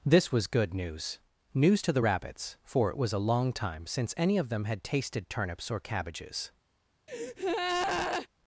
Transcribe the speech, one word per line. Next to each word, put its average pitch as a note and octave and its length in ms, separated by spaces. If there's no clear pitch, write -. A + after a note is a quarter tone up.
This D3 280
was A2+ 160
good G#2+ 260
news E2+ 460
news F3 300
to - 100
the C3 120
rabbits, - 640
for A2 260
it - 80
was A2+ 160
a G2+ 120
long B2 280
time E2+ 320
since A#2+ 320
any F#3 180
of C#3+ 140
them G#2+ 160
had A2 180
tasted - 460
turnips F#2 400
or A2 100
cabbages. - 720